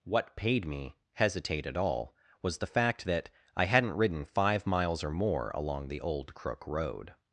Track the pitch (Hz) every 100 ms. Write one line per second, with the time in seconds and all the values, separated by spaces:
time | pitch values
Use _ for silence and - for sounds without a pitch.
0 | 95 110 - - 107 127 82 71 67 -
1 | _ - 107 92 - 78 71 69 95 60
2 | 58 _ _ _ 92 85 98 127 120 -
3 | 90 85 - _ _ - 92 127 120 82
4 | 110 78 73 - 98 104 101 92 87 80
5 | 76 82 107 76 55 - 76 71 69 71
6 | 82 73 69 - - 58 - 76 78 50
7 | 76 - _